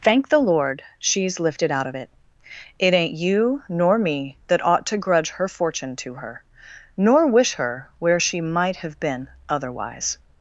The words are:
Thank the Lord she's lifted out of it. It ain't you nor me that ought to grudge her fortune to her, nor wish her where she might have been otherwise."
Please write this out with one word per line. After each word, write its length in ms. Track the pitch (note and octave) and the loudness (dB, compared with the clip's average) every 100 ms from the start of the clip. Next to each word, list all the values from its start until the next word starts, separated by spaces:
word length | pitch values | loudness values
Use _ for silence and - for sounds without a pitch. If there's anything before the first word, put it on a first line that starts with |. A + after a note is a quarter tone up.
Thank 260 | A3 B3 C4+ | 4 2 4
the 100 | D4+ | 2
Lord 420 | A#3+ D#3+ C#3 C3+ - _ | 4 2 0 -6 -14 _
she's 420 | - G3 F#3 F3+ | -2 -2 -2 -2
lifted 300 | E3 D3+ D#3+ | -2 0 -2
out 160 | C#3 | -2
of 100 | C3+ | -4
it. 160 | C3 B2+ _ _ _ - - - _ | -8 -12 _ _ _ -20 -20 -20 _
It 140 | F#3 | 2
ain't 220 | F3+ E3 | 2 0
you 500 | D#3 F3 G3+ A#3 C#4 - | -2 0 2 0 -2 -4
nor 300 | E3+ F3 A3 | 0 2 4
me 400 | F#3 C#3+ C#3 - - | 0 -2 -6 -12 -2
that 180 | F3 | 0
ought 220 | E3 F3 - | 2 0 0
to 120 | G#3+ | -6
grudge 320 | F#3+ E3+ D#3 | 0 0 0
her 180 | - F#3 | -6 -6
fortune 480 | - E3 - C3+ B2+ | -2 -4 -4 -10 -10
to 180 | C3 | -12
her, 300 | B2+ A#2 A#2+ _ _ - - - - | -12 -14 -16 _ _ -20 -20 -14 0
nor 300 | G3+ C#4+ D#4+ | 4 6 6
wish 280 | A3+ B3 | 4 4
her 360 | - B2 B2+ - _ | -2 -4 -6 -14 _
where 220 | E3+ F3 | 0 2
she 220 | - F3+ | 0 -2
might 360 | E3 E3+ F3+ F#3 | -2 0 0 -2
have 220 | D#3+ D3 | -10 -6
been 320 | D#3 B2+ C3+ - - | -4 -4 -10 -16 -6
otherwise." 720 | D3 C3 A#2+ G#2 B2 - - _ _ | -4 -4 -8 -10 -6 -8 -8 _ _